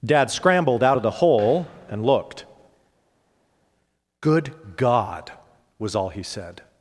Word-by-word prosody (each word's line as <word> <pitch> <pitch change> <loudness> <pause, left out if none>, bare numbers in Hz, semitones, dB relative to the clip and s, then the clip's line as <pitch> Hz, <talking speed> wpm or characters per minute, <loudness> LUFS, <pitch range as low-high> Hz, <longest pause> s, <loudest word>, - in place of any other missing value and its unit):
Dad 140 -5 +3
scrambled 165 -2 +2
out 130 +1 +5
of 130 - -2
the 110 - +1
hole 165 +3 +2 0.2
and 105 +1 -7
looked. - - -1 1.8
"Good 155 -2 +1 0.2
God!" 120 -2 -1 0.5
was 105 -3 -7
all 95 - -2
he 100 0 -12
said. - - -12
130 Hz, 125 wpm, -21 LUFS, 110-155 Hz, 1.8 s, out